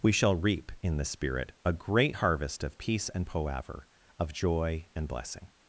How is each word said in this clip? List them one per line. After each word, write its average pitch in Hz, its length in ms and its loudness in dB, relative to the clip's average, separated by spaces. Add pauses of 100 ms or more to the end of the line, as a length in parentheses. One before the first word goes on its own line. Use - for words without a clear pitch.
We 110 100 6
shall 101 240 4
reap 90 360 0 (100)
in 82 160 0
the 71 80 0
Spirit 65 460 -2 (120)
a 87 100 2
great 113 440 2
harvest 76 480 0
of - 140 -6
peace - 320 -2
and 90 160 -2
pOAver, 73 560 -6 (360)
of 78 160 -2
joy 82 600 0
and 78 120 -4
blessing. - 420 -8 (180)